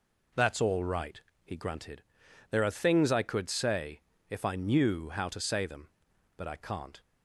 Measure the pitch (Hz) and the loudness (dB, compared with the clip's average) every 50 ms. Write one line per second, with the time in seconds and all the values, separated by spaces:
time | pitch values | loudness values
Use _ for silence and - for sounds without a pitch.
0 | _ _ _ _ _ _ _ 123 123 113 - - 120 104 95 90 90 90 90 87 | _ _ _ _ _ _ _ 2 2 2 4 2 2 2 2 0 0 0 -2 -2
1 | 78 73 - - _ _ _ _ _ - 95 85 - 92 82 78 - 82 73 - | -4 -6 -12 -18 _ _ _ _ _ -12 -12 -6 -6 -6 -6 -6 -10 -12 -16 -16
2 | _ _ _ _ - - - - - _ - 110 107 104 - - - 170 170 170 | _ _ _ _ -20 -20 -20 -20 -10 _ 0 2 2 2 0 2 2 4 6 6
3 | 156 123 127 117 107 - - 107 95 - - - - 120 107 90 76 73 73 - | 6 4 4 0 0 0 -2 -2 -2 -2 -4 -2 0 0 0 0 -2 -6 -10 -14
4 | _ _ _ _ _ _ 104 - - 101 92 92 92 101 120 156 143 117 92 82 | _ _ _ _ _ _ -8 -4 -2 -2 -2 -2 0 2 4 4 6 4 2 0
5 | 80 78 80 101 92 87 - - - - 110 104 98 85 76 71 73 _ _ _ | -4 -6 -4 -4 -4 -4 -4 -6 -4 -2 -2 -2 -2 -4 -6 -14 -18 _ _ _
6 | _ _ _ _ _ _ _ - 92 80 76 - - - 110 82 69 67 - - | _ _ _ _ _ _ _ -10 -8 -8 -8 -10 -8 -8 -8 -8 -8 -12 -18 -20
7 | _ _ _ _ | _ _ _ _